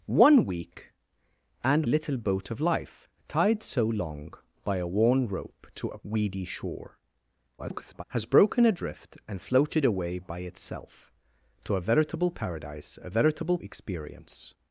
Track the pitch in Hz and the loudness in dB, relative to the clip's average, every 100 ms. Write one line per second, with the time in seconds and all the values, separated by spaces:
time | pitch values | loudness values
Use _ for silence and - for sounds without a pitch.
0 | - 127 269 285 113 87 85 - - _ | 0 6 8 8 6 -2 -6 -14 -20 _
1 | _ _ _ _ _ _ 123 147 151 151 | _ _ _ _ _ _ 0 2 2 0
2 | - 131 104 95 - 117 160 107 71 - | 0 -2 0 -2 -2 -2 0 -2 -4 -16
3 | _ _ - 151 196 220 - - 110 110 | _ _ -6 0 2 0 0 0 2 0
4 | 82 73 76 - _ _ - 95 87 98 | -2 -6 -12 -16 _ _ -2 -2 0 4
5 | 117 131 117 90 - _ - - 113 - | 4 4 2 -4 -6 _ -20 -8 -8 -8
6 | 104 107 104 95 90 - 95 78 - _ | -4 0 0 -2 -6 -6 -6 -6 -10 _
7 | _ _ _ _ _ _ - - - - | _ _ _ _ _ _ -8 -8 -12 -14
8 | - 120 - 143 208 - 233 185 82 - | -6 -4 4 4 4 4 4 2 -6 -8
9 | - - - 101 - 131 147 - 135 95 | -18 -20 -10 -10 2 2 4 2 2 0
10 | 87 90 90 87 90 - - 90 - - | -2 -4 -6 -8 -6 -6 -6 -6 -12 -20
11 | - _ _ _ _ _ - 95 90 127 | -20 _ _ _ _ _ -2 -2 2 2
12 | 156 156 180 175 98 80 76 76 - - | 2 -2 -2 -2 -6 -6 -8 -10 -12 -12
13 | 90 104 147 151 165 180 - - - 85 | -4 0 0 0 -4 -4 -4 -10 -6 -6
14 | 76 73 78 - - _ _ | -6 -12 -14 -12 -12 _ _